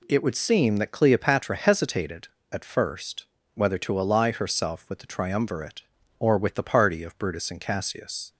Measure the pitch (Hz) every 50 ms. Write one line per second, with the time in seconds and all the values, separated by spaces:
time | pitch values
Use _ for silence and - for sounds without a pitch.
0 | _ - 143 139 147 135 - - - - 233 202 139 110 104 101 107 - - -
1 | 151 139 127 - - - 139 131 - - 101 - - 104 104 - - - - 95
2 | 82 76 82 85 - - _ _ _ _ - 90 - - - 131 110 78 76 87
3 | - - - - - _ _ _ _ _ _ - 104 98 95 87 - - 101 95
4 | 95 98 107 110 113 117 110 - 104 90 - - 95 82 82 - _ _ 98 -
5 | - - - - 92 92 98 107 117 104 95 80 76 76 - - _ _ _ _
6 | _ _ _ _ - 113 110 98 104 101 _ - 98 - - 123 107 98 85 82
7 | 82 85 - _ 104 95 82 82 - - 87 85 - - 104 98 - - - -
8 | 104 - - - - - _